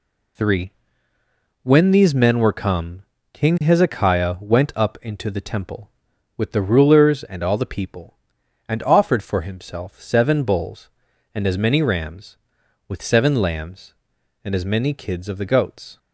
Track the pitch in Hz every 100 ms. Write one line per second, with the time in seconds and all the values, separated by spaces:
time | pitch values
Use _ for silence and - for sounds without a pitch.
0 | _ _ _ _ 107 90 92 _ _ _
1 | _ _ _ _ _ _ 127 143 190 190
2 | 190 135 120 117 110 - 104 87 82 92
3 | _ _ _ - 147 170 151 170 175 -
4 | 95 90 87 90 104 117 143 - 107 -
5 | 117 104 110 101 - 107 87 - - _
6 | _ _ _ - 107 107 95 123 143 151
7 | 151 143 - 92 87 107 127 - 95 90
8 | 85 _ _ _ _ _ - 110 - 175
9 | - 117 - 95 85 92 - 87 90 _
10 | - 117 123 151 120 90 - 101 _ _
11 | _ _ _ 110 95 92 110 147 143 90
12 | 78 78 - _ _ _ _ _ _ 95
13 | - 117 135 139 92 80 85 95 - _
14 | _ _ _ _ 104 95 92 107 135 143
15 | - 90 95 92 101 131 95 - - -
16 | _